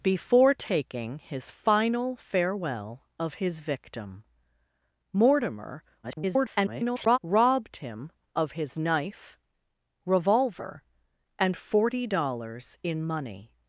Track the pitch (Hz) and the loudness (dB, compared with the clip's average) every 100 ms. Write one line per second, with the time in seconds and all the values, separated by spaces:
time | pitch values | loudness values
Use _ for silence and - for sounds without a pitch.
0 | 190 190 - 247 262 277 - 175 - 123 | 0 -2 4 6 6 4 -2 -2 -2 -8
1 | 113 147 - 135 - - - 214 226 240 | -8 -10 -10 -10 -10 -2 2 4 2 -2
2 | 254 254 - 190 175 202 165 117 104 123 | -4 -8 -4 0 0 -2 -4 -4 -8 -12
3 | _ - 165 - 185 160 151 135 - - | _ -6 -6 -2 -4 -4 -6 -6 -6 -12
4 | 101 95 _ _ _ _ _ _ _ _ | -12 -14 _ _ _ _ _ _ _ _
5 | _ 190 240 285 208 107 107 143 _ _ | _ 4 4 4 0 -6 -10 -12 _ _
6 | 117 147 180 180 262 - 196 226 233 247 | -10 -4 0 0 2 0 0 -2 -4 0
7 | 226 247 165 208 247 262 220 - 131 107 | 2 2 4 4 4 2 -2 -12 -10 -10
8 | 147 _ _ - 156 165 147 160 160 160 | -12 _ _ -2 -2 -2 -6 -2 0 0
9 | 156 - - _ _ _ _ _ _ _ | -2 -12 -20 _ _ _ _ _ _ _
10 | - 185 170 226 262 - 107 - _ _ | 0 2 4 2 2 -4 -12 -12 _ _
11 | _ _ _ - 185 180 - 214 226 247 | _ _ _ -2 -2 -2 0 2 2 -2
12 | 240 185 143 123 113 117 - - 175 160 | -2 0 0 -4 -8 -12 -14 -8 -4 -2
13 | 160 160 127 95 110 _ | -2 -4 -6 -12 -16 _